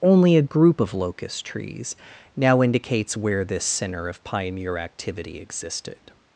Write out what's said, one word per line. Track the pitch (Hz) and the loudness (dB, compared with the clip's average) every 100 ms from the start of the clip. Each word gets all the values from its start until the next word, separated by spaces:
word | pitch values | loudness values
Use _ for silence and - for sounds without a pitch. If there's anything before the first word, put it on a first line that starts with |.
Only | 185 190 180 | 6 6 8
a | 165 | 6
group | 143 156 170 156 | 4 6 6 6
of | 104 | -2
locust | 98 90 - - - | -2 -4 -6 -12 -12
trees | - 107 104 107 117 - - - _ - | -10 -10 -10 -10 -12 -14 -20 -20 _ 0
now | 131 127 | 2 4
indicates | 127 120 - 117 104 | 4 0 -2 -4 -2
where | 110 107 98 | -4 -2 -2
this | 95 95 | -2 -4
center | - - 95 90 87 | -4 -4 -6 -6 -8
of | 87 | -10
pioneer | - 104 92 92 92 87 | -8 -6 -6 -6 -6 -6
activity | 85 - - 95 80 80 | -8 -10 -10 -10 -12 -14
existed. | - - 82 - - - - _ _ | -14 -14 -10 -12 -12 -18 -20 _ _